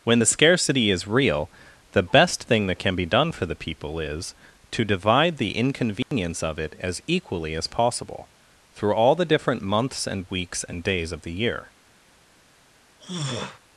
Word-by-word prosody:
When 115 +1 +4
the 115 - +4
scarcity 150 - +6
is 95 +1 0
real, 110 - +2 0.4
the 100 - +3
best 170 - +5
thing 110 -5 +2
that 90 0 -3
can 95 -1 0
be 90 - -1
done 80 - +2
for - - -4
the - - -7
people 75 +2 -9
is, 75 +2 -7 0.4
to 120 - -1
divide 110 - +3
the 110 -6 -2
inconvenience 115 -8 -2
of 80 -2 -4
it 80 -1 -7
as 90 -2 -5
equally 95 - -3
as 80 - -3
possible, 120 +1 -3 0.4
through 105 0 -1
all 115 +7 +5
the 180 - 0
different 150 -5 +1
months 105 +6 -1
and 95 -4 -6
weeks 90 -2 -4
and 85 -1 -11
days 90 -4 -1
of 80 -3 -10
the 85 - -10
year. 115 +6 -3
105 Hz, 165 wpm, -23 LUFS, 85-120 Hz, 0.4 s, scarcity